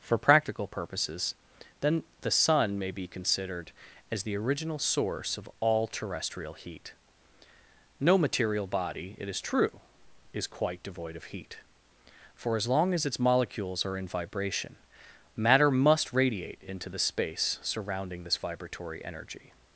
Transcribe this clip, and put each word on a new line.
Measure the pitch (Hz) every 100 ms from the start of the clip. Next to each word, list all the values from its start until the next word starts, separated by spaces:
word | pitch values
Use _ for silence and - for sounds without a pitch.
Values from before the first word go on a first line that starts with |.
For | - 113
practical | - 151 - 104 101
purposes, | - 87 - - 85 - - _ - - _
then, | 147 160 - _
the | 110
sun | - - 156 107 101
may | 95
be | 98 90
considered | - 90 - 92 90 85 - - - -
as | 110
the | 110 101
original | 117 143 160 151
source | - - 104 80 - -
of | 95 -
all | 113 110 110
terrestrial | - 104 82 - - 78
heat. | 80 90 82 - - _ _ _ _ - - - - _ _
No | 147 190
material | 151 - 113 104 95
body, | 98 87 80 90 -
it | 98
is | 92
true, | - 262 - - - _ - - -
is | - -
quite | - 101 90
devoid | - 87 82
of | 82
heat, | - 98 - - - _ _ _ - - -
for | - 120
as | 113 113
long | 135 185
as | 180
its | 147 -
molecules | 123 127 123 - 95 90
are | 98 95
in | 92
vibration, | 90 87 101 98 - - - _ - - - _
matter | - 110 135 147
must | 131 143 156 -
radiate | 127 131 101 - -
into | 92 95 -
the | 92
space | - - 87 80 - -
surrounding | - 113 98 95 95 87
this | 85 -
vibratory | 87 82 85 - 85 80
energy. | - 80 82 - - - _